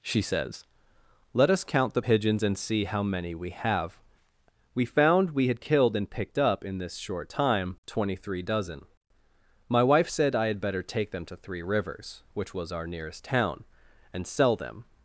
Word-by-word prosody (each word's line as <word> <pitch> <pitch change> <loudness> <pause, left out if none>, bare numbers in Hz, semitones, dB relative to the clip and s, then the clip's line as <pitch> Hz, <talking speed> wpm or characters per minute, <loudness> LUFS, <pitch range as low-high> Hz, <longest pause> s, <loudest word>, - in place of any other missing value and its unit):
She - - +1
says, - - -3 0.7
let - - +6
us 190 -1 +4
count 130 -4 +1
the 125 - +1
pigeons 110 -3 +3
and 100 -2 +1
see 105 +1 -1
how 105 -1 -2
many 90 -4 -3
we 90 +2 -8
have. 90 - -2 0.8
We 125 0 +2
found 165 +8 +5
we 135 -3 +2
had 120 -1 -1
killed 130 -8 +4
and 100 -2 -3
picked - - -6
up - - +3
in 95 -1 -6
this 90 -1 -7
short 90 -1 -7
time 100 -11 0
twenty 100 -4 -2
three 95 -1 -6
dozen. 90 -8 -3 0.9
My 120 0 +5
wife 150 +6 +6
said 140 -4 +2
I 110 - +2
had 105 -2 -1
better 95 -3 -3
take 105 +1 -3
them 90 -3 -7
to 90 - -13
Three 90 -2 -9
Rivers, 95 -10 -4
which - - -6
was 90 -2 -6
our 85 -1 -5
nearest 80 -2 -9
town, - - 0 0.5
and 90 0 -6
sell - - +4
them. - - -11
100 Hz, 185 wpm, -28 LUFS, 90-120 Hz, 0.9 s, let